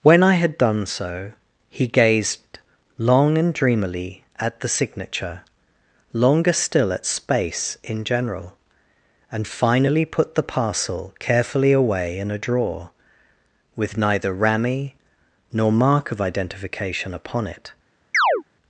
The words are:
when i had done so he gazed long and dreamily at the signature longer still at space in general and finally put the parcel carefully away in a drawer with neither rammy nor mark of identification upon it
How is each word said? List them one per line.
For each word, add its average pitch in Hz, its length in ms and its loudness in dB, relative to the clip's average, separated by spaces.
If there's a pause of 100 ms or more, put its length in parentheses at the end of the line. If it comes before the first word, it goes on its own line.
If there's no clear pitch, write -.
when 170 200 8
i 190 100 6
had 170 240 0
done 107 300 2
so 95 460 -8 (360)
he - 160 -2
gazed 113 720 0 (380)
long 135 400 4
and 165 160 0
dreamily 95 720 -2 (160)
at 113 220 -6
the 120 80 -6
signature 90 720 -6 (720)
longer 156 400 4
still 107 400 0
at - 120 -6
space - 800 -4
in 110 220 -6
general 107 480 -4 (760)
and 107 160 -4
finally 139 600 2
put - 300 -2
the 151 80 0
parcel 98 760 -4
carefully 135 540 2
away 95 440 0
in 101 140 -4
a 104 60 -4
drawer 101 540 -4 (840)
with 107 220 -4
neither 101 360 0
rammy 117 640 0 (560)
nor 110 200 2
mark 135 400 4
of 101 100 -4
identification 95 920 -6
upon 107 340 -6
it - 260 -14 (960)